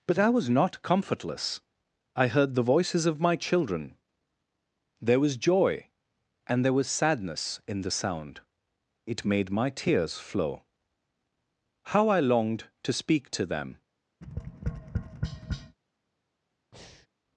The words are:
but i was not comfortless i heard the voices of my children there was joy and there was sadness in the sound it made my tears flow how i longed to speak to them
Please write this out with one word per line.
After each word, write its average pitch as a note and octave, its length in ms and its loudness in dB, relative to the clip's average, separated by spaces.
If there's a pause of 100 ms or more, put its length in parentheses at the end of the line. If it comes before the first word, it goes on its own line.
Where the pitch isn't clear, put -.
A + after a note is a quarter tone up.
but F3 120 2
i G#3 100 6
was A#3 200 2
not C#3+ 320 2
comfortless - 800 -2 (540)
i B2+ 120 4
heard C3+ 280 2
the B2+ 60 4
voices D#3 440 2
of D#3+ 140 0
my E3+ 160 2
children F#2 600 -2 (1040)
there A#2+ 180 4
was C#3+ 180 2
joy D3 500 2 (600)
and B2+ 180 2
there C3 80 4
was C3+ 140 2
sadness A#2+ 800 -2
in G2+ 140 -4
the F#2 100 -2
sound D#2+ 500 -6 (640)
it A2 180 -6
made G2+ 260 2
my A2 200 0
tears A#2 480 0
flow D#2 460 -4 (1200)
how G#3+ 220 2
i G3 120 4
longed A#2 460 2 (180)
to C3 80 -2
speak - 400 0
to G2+ 140 -2
them D2 320 -6 (3500)